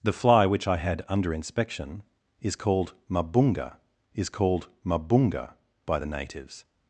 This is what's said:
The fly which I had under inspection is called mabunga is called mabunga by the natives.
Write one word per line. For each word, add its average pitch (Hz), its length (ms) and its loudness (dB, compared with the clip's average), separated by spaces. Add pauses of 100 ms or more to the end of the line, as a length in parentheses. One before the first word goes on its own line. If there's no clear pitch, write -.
The 104 100 2
fly 117 320 6
which 98 220 0
I 92 100 0
had 85 300 -4
under 95 260 0
inspection 78 680 -6 (380)
is - 160 -4
called 95 380 0 (160)
mabunga 87 680 0 (360)
is 95 160 -4
called 92 400 0 (160)
mabunga 85 720 0 (320)
by 78 140 -2
the 73 80 -6
natives. 69 580 -10 (260)